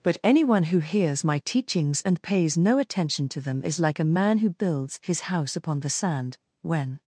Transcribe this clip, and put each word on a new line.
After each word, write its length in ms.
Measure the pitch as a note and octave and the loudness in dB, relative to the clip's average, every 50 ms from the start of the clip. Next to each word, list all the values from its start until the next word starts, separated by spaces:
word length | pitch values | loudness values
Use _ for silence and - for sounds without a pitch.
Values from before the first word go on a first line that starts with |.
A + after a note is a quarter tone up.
| - | 2
But 140 | F3+ E3 - - | 0 0 2 2
anyone 400 | G#3 C4 D#4+ D#4+ B3+ A3+ G3 E3 | 4 4 6 6 4 4 2 4
who 160 | D#3+ F3+ F3+ | 2 2 0
hears 440 | D3+ D#3 F#3 G#3 F3+ D3+ C#3 C#3 - | 0 2 0 0 2 2 0 0 0
my 160 | D#3+ D3 D3 _ | 0 0 0 _
teachings 560 | - - B3+ B3+ - - F3+ D3+ C#3+ D3 - | -2 -2 -2 -2 0 -2 0 0 0 -2 -2
and 200 | - F#3 F3+ - - | 0 0 0 0 0
pays 340 | - G3+ F#3+ E3+ D#3 D3+ | -2 0 2 2 2 2
no 220 | E3 F3 G#3 B3 C#4 | 2 2 4 4 2
attention 500 | C4 _ - G3 E3+ D3 - - C#3+ C3 | 0 _ -2 -2 -2 -2 -2 -4 -4 -4
to 120 | - D3 | -6 -6
them 200 | C3+ D3+ E3+ E3 - | -6 -4 -4 -4 -4
is 160 | D#3+ D3 - | -4 -2 0
like 200 | E3 D#3 D3+ - | 0 0 0 0
a 140 | D#3+ D#3 E3 | 2 2 2
man 260 | F3+ G3 G#3 A3 | 2 2 2 2
who 120 | G#3+ A3 G#3 | 2 0 0
builds 500 | E3+ _ G#3 F#3 D#3 C#3 C3+ C3+ - - - | -2 _ -2 -2 0 -2 -4 -6 -10 -10 -6
his 180 | - F3 - | -4 -4 -4
house 360 | - - F#3 E3+ D3 C3 - | -4 -4 -2 -2 -2 -4 -6
upon 240 | E3 - E3 D3+ C#3+ | -8 -4 -4 -4 -4
the 80 | C3+ C#3+ | -4 -4
sand. 480 | - - - F#3 D#3 C3+ B2+ B2+ - _ _ _ _ _ | -4 -2 -2 -2 -2 -2 -4 -6 -10 _ _ _ _ _
When 380 | - E3 E3 D#3 C#3 C3 C3 C#3+ _ _ _ | -6 -4 -2 -2 -2 -4 -8 -12 _ _ _